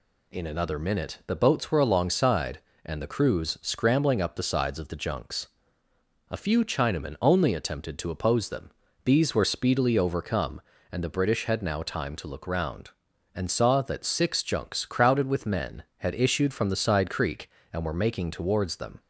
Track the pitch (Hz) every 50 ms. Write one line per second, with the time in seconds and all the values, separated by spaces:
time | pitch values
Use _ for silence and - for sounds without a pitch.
0 | _ _ _ _ _ _ - 92 85 80 76 82 85 78 78 76 80 92 104 95
1 | 76 - - - _ - 92 82 - 127 151 139 - - 160 151 143 120 98 90
2 | 90 87 - - 135 127 117 85 69 62 78 - _ _ _ _ _ - 78 76
3 | 73 - - - 143 135 101 85 80 - - - - - - - - 113 123 143
4 | 143 143 131 104 87 85 _ - 90 - - 78 69 69 71 78 78 - 85 76
5 | - 82 73 62 - _ - - - _ _ _ _ _ _ _ _ _ _ _
6 | _ _ _ _ _ _ - - - 202 220 233 220 - - - 123 117 95 78
7 | 64 71 76 - - 135 175 190 180 127 90 76 - - 78 78 82 82 76 -
8 | - 85 80 - - 110 120 117 101 - - - - - _ _ _ _ _ _
9 | _ 127 135 156 160 - - 113 95 - - - - 127 131 135 127 123 117 107
10 | 90 87 85 87 - - 120 104 80 71 73 76 _ _ _ _ _ _ - 92
11 | 85 82 - 95 95 101 117 - - - 110 110 107 85 76 76 82 - - 82
12 | 71 71 76 78 - 78 67 67 - 87 90 90 82 69 55 50 - - _ _
13 | _ _ _ _ _ _ _ 92 92 87 - - 117 120 131 139 127 - 76 -
14 | - - - - 170 170 - - - - 101 78 - - - - - - - -
15 | 120 127 135 139 135 135 135 - - 107 98 85 67 58 55 55 - _ _ _
16 | - 90 - - 123 127 - - 143 143 - - 110 98 95 - - - 104 98
17 | 95 92 - - 123 85 71 - - _ _ _ _ _ - 82 82 78 78 87
18 | 90 117 - - 90 82 78 - 85 90 104 107 101 82 - _ - 53 - -
19 | _